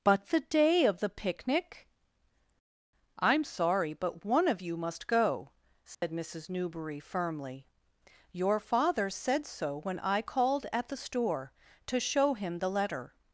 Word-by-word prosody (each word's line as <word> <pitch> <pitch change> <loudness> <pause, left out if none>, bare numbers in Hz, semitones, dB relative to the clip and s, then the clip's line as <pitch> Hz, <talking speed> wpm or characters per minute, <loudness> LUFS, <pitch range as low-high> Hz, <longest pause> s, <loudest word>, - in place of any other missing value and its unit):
But 200 0 +5
the 325 - +3
day 310 +2 +5
of 195 -6 +3
the 210 -2 -1
picnic!" 260 - -3 1.3
"I'm 310 - +5
sorry, 175 - 0
but 170 +2 -5
one 265 - +4
of 235 - +2
you 170 -2 -5
must 165 0 -6
go," 230 -1 +2 0.3
said 170 -1 -6
Missus 165 0 -7
Newbury 165 -5 -5
firmly. 145 -6 -5 0.6
"Your 190 +4 +1
father 235 - +2
said 270 +9 -1
so 150 - -5
when 185 +1 -5
I 200 +2 +1
called 265 +3 +1
at 235 +1 -1
the 275 - -6
store 225 - -2 0.3
to 250 0 0
show 275 +4 +3
him 180 -8 -5
the 185 - 0
letter. 200 +1 -2
195 Hz, 150 wpm, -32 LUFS, 170-255 Hz, 1.3 s, But